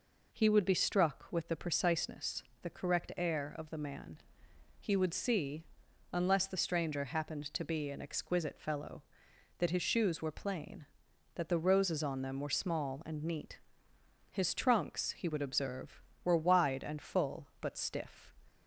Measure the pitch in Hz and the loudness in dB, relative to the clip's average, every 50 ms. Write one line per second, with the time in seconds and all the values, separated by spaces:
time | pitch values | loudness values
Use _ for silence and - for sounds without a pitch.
0 | _ _ _ _ _ _ _ - 220 214 208 214 180 196 185 - - - - 202 | _ _ _ _ _ _ _ 2 4 6 6 6 6 6 2 2 0 2 4 4
1 | 175 151 - - - - - 170 165 - 165 - - 175 - - - 175 170 165 | 4 4 2 -6 -12 -4 -4 -4 -2 -2 -6 -4 -2 -4 -2 2 2 2 2 2
2 | - - - - - - - - - - - _ - 170 - - - 180 180 170 | -2 -6 -8 -8 -8 -6 -6 -8 -12 -14 -20 _ -10 -10 -8 -4 0 0 0 0
3 | - - - - 175 170 160 151 143 147 - - 160 156 - 156 147 143 139 - | 0 -4 -4 -2 0 0 0 0 -2 -4 -6 -8 -8 -6 -4 -4 -4 -4 -6 -8
4 | - - 160 - - - - - - - - - - - - - - - 196 190 | -10 -12 -14 -16 -18 -20 -20 -20 -20 -20 -20 -20 -20 -20 -20 -10 0 0 2 2
5 | 185 175 - - - - 240 196 147 139 143 160 - - - - - - - - | 2 0 0 -2 0 2 2 2 2 -2 -4 -8 -10 -14 -20 -20 -20 -20 -20 -20
6 | - - - 175 180 185 190 190 - - - 175 - - 180 170 170 160 143 147 | -14 -4 -2 0 4 4 4 2 2 -2 -2 -4 -2 0 0 0 0 0 -2 -2
7 | 143 127 160 160 151 - 160 147 151 - - - 160 - 165 156 147 143 139 139 | -4 -2 -2 -4 -2 -2 -6 -6 -6 -6 -6 -6 -4 -2 -2 -2 -2 -4 -6 -8
8 | 135 - - - - - 180 180 160 147 - - - - 151 143 151 - - 139 | -10 -6 -8 -8 -2 0 0 0 0 -2 -6 -6 -4 -4 -4 -2 -4 -8 -10 -12
9 | - _ _ _ - - - - _ _ _ - 180 160 165 180 - - - 233 | -14 _ _ _ -20 -20 -20 -20 _ _ _ 0 0 2 2 0 0 2 2 2
10 | 220 190 165 - - 156 - - - 202 196 165 - - - 165 147 _ _ _ | 2 2 0 0 -4 -6 -6 -4 -6 -4 -6 -4 -8 -10 -12 -14 -16 _ _ _
11 | _ _ _ _ _ _ _ - 165 - 180 165 160 185 190 196 196 180 165 143 | _ _ _ _ _ _ _ -8 0 0 0 2 6 6 6 6 4 2 0 0
12 | 156 143 135 131 135 135 135 135 143 143 - - - 185 170 156 147 135 135 143 | 0 -2 -2 -2 -4 -4 -4 -4 -2 -2 -4 -2 -2 0 0 0 -2 -2 -4 -6
13 | - - 156 151 147 165 165 151 - - - - - - - _ _ _ - _ | -6 -6 -6 -4 -2 -2 -4 -4 -6 -10 -16 -18 -20 -20 -20 _ _ _ -20 _
14 | _ _ _ _ _ _ - - 180 - - - - 254 240 196 151 - - - | _ _ _ _ _ _ -2 -2 -2 0 -2 0 4 4 4 4 2 -2 -6 -6
15 | - - - - - 165 151 143 143 131 - - 139 131 127 131 131 - - - | -6 -6 -6 -4 -4 -4 -2 -2 -2 -2 -2 -2 -2 -2 -4 -6 -10 -12 -14 -20
16 | - - - - - 180 175 165 156 175 185 180 160 139 135 135 - - 156 147 | -20 -20 -20 -4 2 2 2 4 6 6 6 6 6 4 2 -2 -4 -4 -6 -6
17 | - - - 185 156 135 143 - 143 - _ - - 143 - - - - - - | -8 0 2 2 2 2 -2 -8 -12 -16 _ -6 -6 -6 -4 -4 -8 -4 -4 -6
18 | - - - - - - - - - - _ _ _ | -6 -6 -12 -20 -20 -20 -20 -20 -20 -20 _ _ _